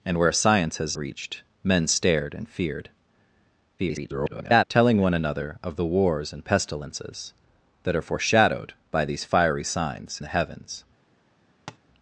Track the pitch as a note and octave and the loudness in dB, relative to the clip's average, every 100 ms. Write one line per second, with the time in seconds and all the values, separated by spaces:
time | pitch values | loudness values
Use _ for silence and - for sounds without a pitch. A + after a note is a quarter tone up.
0 | F#2 E2+ E2+ - G#2+ G#2+ E2 - D#2 D#2 | -2 2 4 4 4 4 0 -4 -6 -6
1 | C#2+ - - - _ _ F#2 F2+ D#2+ - | -8 -10 -14 -14 _ _ 2 2 2 0
2 | F#2+ D#2 D2 D#2+ - - E2+ C2+ - _ | 2 2 -2 -10 -12 -4 -4 -6 -12 _
3 | _ _ _ _ _ _ _ _ F2 D2+ | _ _ _ _ _ _ _ _ -4 -4
4 | C#2 C#2+ C#2 - - A#2 G2 A#2+ A#2+ G#2+ | -8 -6 -6 -8 2 2 4 4 6 4
5 | F#2+ E2+ D#2 C#2+ D2 - F2+ D#2 E2+ F2+ | 4 2 0 -4 -6 -8 -10 -4 0 2
6 | F#2+ D2 D2+ D2+ - G2 - D2+ C#2+ - | 2 0 -6 -12 0 0 0 -8 -10 -12
7 | - - - _ _ _ _ _ - E2 | -14 -14 -18 _ _ _ _ _ -2 -2
8 | - D#2 - A2 G2+ C2+ G#1+ - _ D#2 | -2 -4 4 6 6 2 -8 -20 _ -2
9 | D2 D2 - F#2 E2+ C#2+ D#2+ - D#2 G#1+ | -2 -4 0 2 4 0 -4 -4 -4 -6
10 | - - D2 F2 D#2+ B1+ - - _ _ | -12 -12 -4 -2 -2 -8 -16 -20 _ _
11 | _ _ _ _ _ _ - - _ _ | _ _ _ _ _ _ -20 -20 _ _